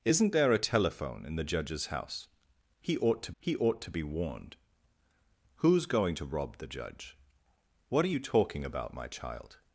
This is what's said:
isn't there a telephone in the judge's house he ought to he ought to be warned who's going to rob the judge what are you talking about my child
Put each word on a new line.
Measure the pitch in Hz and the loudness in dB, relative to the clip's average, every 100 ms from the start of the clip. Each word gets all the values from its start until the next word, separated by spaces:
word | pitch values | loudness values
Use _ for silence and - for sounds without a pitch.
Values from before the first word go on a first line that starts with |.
isn't | 151 165 214 | 2 4 4
there | 160 139 | 4 4
a | 110 | 4
telephone | - 113 90 - 69 55 57 | 4 2 2 0 -8 -8 -6
in | |
the | 80 | -4
judge's | 73 85 73 76 - | -2 -2 -2 -6 -4
house | 80 - - - _ _ _ _ _ | -6 -6 -12 -14 _ _ _ _ _
he | - 165 | -4 0
ought | 117 110 | 2 0
to | - - | -4 -8
he | - 160 | -4 2
ought | 113 110 | 0 0
to | - | -6
be | 85 | -6
warned | 76 78 82 57 50 - _ _ _ _ _ _ _ _ _ _ | -4 -4 -4 -6 -14 -20 _ _ _ _ _ _ _ _ _ _
who's | 160 180 | 4 4
going | - 113 92 78 | 4 2 2 0
to | |
rob | 71 73 67 53 | -2 -2 -4 -8
the | 60 | -10
judge | 65 52 50 - - _ _ _ _ _ _ _ | -8 -10 -12 -18 -18 _ _ _ _ _ _ _
what | 139 | 0
are | 185 | 2
you | 143 | -2
talking | - 113 101 76 | 4 4 4 0
about | 69 64 57 | -4 -4 -6
my | 64 62 | -8 -10
child | - 64 58 - - _ | -8 -8 -8 -12 -20 _